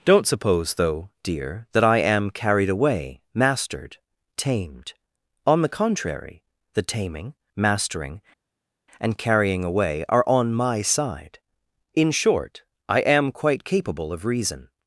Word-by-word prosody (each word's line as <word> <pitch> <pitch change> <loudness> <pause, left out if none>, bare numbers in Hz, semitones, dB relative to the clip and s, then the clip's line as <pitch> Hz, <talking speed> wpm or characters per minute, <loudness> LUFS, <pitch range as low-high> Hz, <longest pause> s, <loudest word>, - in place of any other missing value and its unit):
Don't 195 +3 +7
suppose 85 - +1
though, 80 +2 -1
dear, 85 +6 -7
that 110 - +4
I 115 0 +6
am 105 -2 +2
carried 105 -3 +1
away, 95 - -1
mastered, 130 +1 0 0.4
tamed; 95 - -4 0.5
on 155 +4 +5
the 155 - +1
contrary, 215 -1 -3 0.3
the - - +1
taming, 100 - -7 0.2
mastering, 100 -5 -1 0.8
and 110 -2 -2
carrying 100 -6 +1
away 85 -4 -1
are 120 0 +4
on 125 -2 +2
my 120 -2 0
side... 135 +6 -1 0.5
In 160 0 +3
short, 150 - 0 0.3
I - - +4
am 145 -2 +4
quite 140 +2 -1
capable 90 - -3
of 90 +4 -9
reason. 105 - -2
105 Hz, 130 wpm, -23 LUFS, 90-130 Hz, 0.8 s, Don't